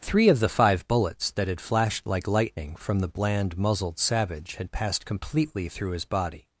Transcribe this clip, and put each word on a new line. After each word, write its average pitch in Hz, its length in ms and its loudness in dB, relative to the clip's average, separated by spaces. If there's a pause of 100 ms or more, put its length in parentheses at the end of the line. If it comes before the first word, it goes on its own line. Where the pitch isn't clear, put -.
Three 214 280 4
of 143 100 6
the 107 100 4
five 101 380 4
bullets 110 440 0
that 98 160 -2
had 90 140 -4
flashed 113 460 0
like 92 200 -2
lightning 98 480 0
from 101 240 -2
the 95 80 0
bland 101 500 -2
muzzled 95 420 0
Savage 90 560 -2
had 92 160 -8
passed - 340 -4
completely 107 640 -4
through 95 220 -6
his 87 140 -4
body. 85 420 -4 (120)